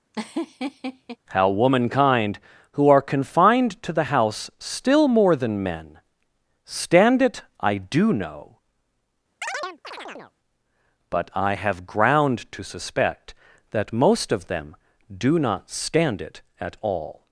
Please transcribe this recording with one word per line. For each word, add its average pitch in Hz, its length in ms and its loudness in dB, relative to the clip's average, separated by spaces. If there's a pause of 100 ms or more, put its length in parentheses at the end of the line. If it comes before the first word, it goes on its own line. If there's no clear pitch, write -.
(1300)
How 95 200 2
womankind, 120 880 2 (340)
who 143 160 4
are 139 120 8
confined 196 840 2
to - 80 -8
the 156 140 -2
house 127 540 -2
still 294 500 0
more 208 280 4
than 113 260 -2
men, 80 380 -8 (640)
stand 226 580 4
it - 200 -2 (180)
I 101 180 0
do 170 340 0
know; 78 460 -8 (2500)
but 87 240 -2
I 98 200 0
have 92 320 -4
ground 127 680 2
to 98 120 -14
suspect - 680 -6 (380)
that 104 200 -4
most 160 400 2
of 98 160 -4
them 78 280 -8 (400)
do 135 240 0
not 107 300 -2
stand 143 520 -4
it - 200 -14 (180)
at 87 220 -8
all. 82 400 -6 (100)